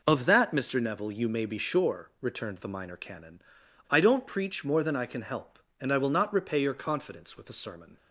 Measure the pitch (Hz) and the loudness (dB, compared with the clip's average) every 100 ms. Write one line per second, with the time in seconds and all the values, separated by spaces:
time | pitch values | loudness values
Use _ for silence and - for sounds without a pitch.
0 | - 147 123 220 240 147 123 131 117 101 | 6 4 6 6 6 0 0 0 0 -2
1 | 107 104 117 113 107 104 - 180 175 92 | -6 -2 0 0 -2 -4 0 2 2 -2
2 | 82 _ 127 - 110 92 101 98 92 87 | -10 _ -6 -4 -8 -6 -8 -8 -8 -12
3 | - 92 82 85 - - - _ _ 147 | -14 -14 -16 -20 -20 -20 -20 _ _ 6
4 | 196 262 - 196 190 - 143 156 156 139 | 6 4 0 -4 -4 -4 0 0 2 -2
5 | 120 127 110 123 - _ _ _ 135 139 | -4 -6 -6 -8 -8 _ _ _ 0 2
6 | 135 156 208 202 185 151 139 123 - 147 | 2 2 2 0 0 0 0 -2 -4 -4
7 | - - - - - - 107 85 82 - | -6 -14 -14 -16 -8 -6 -6 -10 -18 -20
8 | _ | _